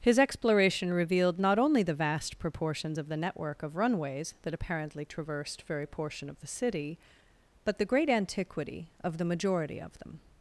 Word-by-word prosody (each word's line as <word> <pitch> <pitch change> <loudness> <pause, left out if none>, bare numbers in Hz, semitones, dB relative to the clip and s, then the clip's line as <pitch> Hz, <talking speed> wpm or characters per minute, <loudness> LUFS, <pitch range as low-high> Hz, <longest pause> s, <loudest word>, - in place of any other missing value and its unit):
His 240 -1 +6
exploration 205 -8 +5
revealed 180 +1 +3
not 195 +2 +5
only 270 -3 +6
the 175 -3 0
vast 155 0 -1
proportions 160 -1 -3
of 155 -2 -5
the 155 - -4
network 155 -3 -4
of 155 0 -7
runways 165 - 0
that 165 0 -4
apparently 155 -3 -5
traversed 150 -3 -7
very 150 -3 -5
portion 150 -2 -7
of - - -14
the 150 - -15
city, 165 - -3 0.7
but 210 -1 0
the 210 - +2
great 270 +6 +4
antiquity 180 - -2
of 175 -2 -3
the 180 - -2
majority 175 -2 0
of - - -14
them. - - -16
170 Hz, 175 wpm, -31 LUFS, 155-195 Hz, 0.7 s, His